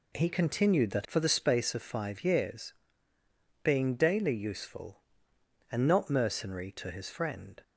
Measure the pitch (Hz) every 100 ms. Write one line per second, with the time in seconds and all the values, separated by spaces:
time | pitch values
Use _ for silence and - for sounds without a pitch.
0 | _ - 170 - 165 - 208 170 110 104
1 | - 165 160 - - 120 - 120 - 117
2 | 104 101 180 170 95 107 - _ _ _
3 | _ _ _ _ _ _ - 135 131 123
4 | 160 208 190 113 104 95 - - 90 -
5 | _ _ _ _ _ _ _ 120 135 185
6 | - 139 113 - 95 92 95 - 98 87
7 | - - 165 98 98 - _